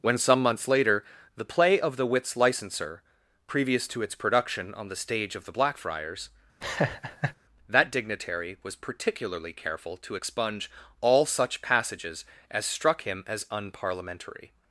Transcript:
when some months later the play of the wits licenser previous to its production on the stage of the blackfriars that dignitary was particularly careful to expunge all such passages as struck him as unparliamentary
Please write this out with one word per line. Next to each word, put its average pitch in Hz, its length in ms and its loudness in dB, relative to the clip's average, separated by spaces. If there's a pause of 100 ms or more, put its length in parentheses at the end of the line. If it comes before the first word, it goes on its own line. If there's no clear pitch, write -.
when 120 160 4
some 131 240 6
months 117 260 0
later 123 360 4 (320)
the 113 100 -8
play 180 340 6
of 143 160 0
the 127 120 0
wits 123 260 2
licenser 104 680 2 (440)
previous 131 440 2
to 120 120 -4
its 107 140 -4
production 107 580 0
on 101 140 -10
the 95 80 -8
stage 107 400 -4
of 85 100 -10
the - 60 -12
blackfriars 85 800 -2 (1400)
that 131 240 4
dignitary 98 720 -4
was 95 120 -10
particularly 87 760 -6
careful 82 460 -8
to - 180 -10
expunge 107 560 -6 (300)
all 131 260 6
such - 340 -2
passages 92 640 -2 (260)
as 110 140 -4
struck - 380 0
him 95 240 -6
as 107 240 -6
unparliamentary 92 1000 -8 (180)